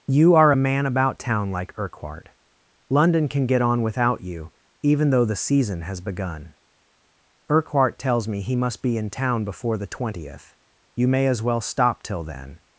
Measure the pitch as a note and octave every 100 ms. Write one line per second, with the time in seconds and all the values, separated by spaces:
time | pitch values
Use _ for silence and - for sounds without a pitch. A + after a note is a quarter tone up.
0 | - C#3 E3 E3 D3+ C3+ C3+ C3+ C#3 B2+
1 | C3 - - A2 G2 F#2 F#2 - G2 -
2 | D2 D2+ - _ _ _ _ _ _ C#3
3 | E3+ E3 D3 C#3 B2 B2+ A#2+ A#2+ A2+ A2+
4 | A#2+ A#2+ F2+ E2+ D#2 _ _ _ D3 D3
5 | D3+ B2+ A2+ G#2 - C#3 A2 F2 E2 F#2
6 | G2 F#2 F#2 D#2 D#2 _ _ _ _ _
7 | _ _ _ _ - D#3 D3+ C#3+ C3 -
8 | C3 A#2+ G#2+ G2+ G2 B2 B2 - B2+ A#2
9 | G#2+ - C3 A#2 G#2 - A#2 A2 G2+ -
10 | A#2+ F2+ D2 C#2+ - _ _ _ _ -
11 | B2 C3 C3+ A#2+ A#2 A#2 - - B2 -
12 | - F#2 D#2 C2+ C2+ D2 _